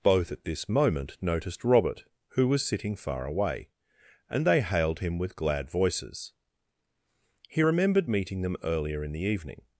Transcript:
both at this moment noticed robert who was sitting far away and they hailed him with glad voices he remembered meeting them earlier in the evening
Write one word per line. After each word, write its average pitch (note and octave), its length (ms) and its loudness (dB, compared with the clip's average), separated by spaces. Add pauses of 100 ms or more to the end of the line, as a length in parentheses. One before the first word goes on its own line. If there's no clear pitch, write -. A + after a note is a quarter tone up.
both F#2+ 280 4
at - 140 -10
this - 220 -6
moment G#2 540 0
noticed F2 420 -2
robert A2+ 400 4 (260)
who C3 180 2
was C#3 180 0
sitting G#2 300 -4
far C2 300 -6
away D2+ 440 -2 (600)
and D#3 180 0
they E3+ 140 4
hailed E2 380 0
him E2+ 180 -2
with F2+ 180 -4
glad D2 340 -2
voices - 640 -2 (1160)
he - 120 0
remembered E3+ 520 4
meeting G2 340 -2
them F#2 200 -2
earlier D2+ 420 -2
in D2 80 -6
the D#2 80 -6
evening F#2 420 -4 (180)